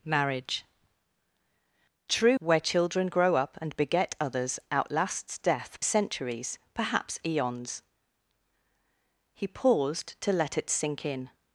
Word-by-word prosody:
Marriage 140 Hz, -4 st, 0 dB, 1.5 s
true 235 Hz, +3 st, +6 dB
where 165 Hz, -7 st, +4 dB
children 175 Hz, +3 st, +2 dB
grow 180 Hz, 0 st, +4 dB
up 130 Hz, +2 st, 0 dB
and 160 Hz, -2 st, -7 dB
beget 150 Hz, +5 st, +1 dB
others 130 Hz, -3 st, -2 dB
outlasts -, -, -1 dB
death -, -, -1 dB
centuries, 130 Hz, -, -1 dB
perhaps -, -, -1 dB
eons." 125 Hz, -6 st, -2 dB, 1.5 s
He 200 Hz, -, -4 dB
paused 180 Hz, -, +1 dB
to 200 Hz, -, +2 dB
let 160 Hz, -6 st, 0 dB
it -, -, -2 dB
sink 150 Hz, -1 st, 0 dB
in. 130 Hz, -4 st, -4 dB
155 Hz, 110 wpm, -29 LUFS, 130-180 Hz, 1.5 s, true